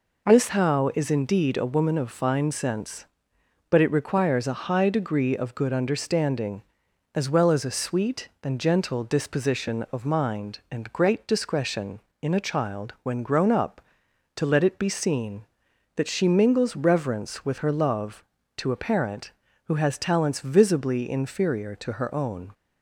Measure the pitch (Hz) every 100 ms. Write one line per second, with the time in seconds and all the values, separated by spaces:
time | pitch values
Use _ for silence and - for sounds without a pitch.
0 | _ _ - 240 - 202 180 139 135 156
1 | 143 147 135 190 143 120 123 147 160 160
2 | 120 - 127 135 147 147 135 110 - -
3 | - _ _ _ _ _ _ 170 156 151
4 | - 196 185 127 120 123 - 180 196 214
5 | 180 151 131 131 123 - 135 131 127 143
6 | - 170 147 123 104 101 _ _ _ _
7 | _ 156 135 165 170 151 127 - - 175
8 | 214 254 - _ 143 127 160 180 - 123
9 | 117 147 - 147 131 127 - 113 117 127
10 | 127 160 131 104 104 - _ 120 110 -
11 | 180 220 - 214 - 156 123 - 101 101
12 | _ _ 143 - - 156 110 101 107 -
13 | 127 123 117 147 196 226 101 - _ _
14 | _ _ _ - 147 147 185 - 196 -
15 | 196 139 110 101 - _ _ _ _ -
16 | 143 - 185 180 226 254 247 147 160 175
17 | 143 107 101 - 139 127 151 147 151 107
18 | 107 - _ _ _ - 131 123 - 208
19 | 113 104 - _ _ _ - 151 147 -
20 | - 170 151 139 135 160 208 160 131 123
21 | 123 135 135 - 185 113 104 104 - 113
22 | 120 151 135 90 95 - _ _